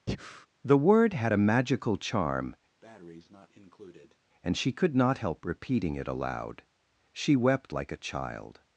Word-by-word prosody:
The 140 0 +6
word 210 +7 +6
had 115 -7 0
a 105 - +3
magical 115 +5 +2
charm, 65 -2 -3 1.9
and 90 +1 -1
she 135 - 0
could 175 +2 0
not 130 +1 +3
help - - -6
repeating 95 - -3
it 70 0 -8
aloud 65 -1 -7 0.5
she 150 - +1
wept 130 - +1
like 70 -1 -6
a - - -11
child. - - -9
115 Hz, 130 wpm, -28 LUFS, -, 1.9 s, The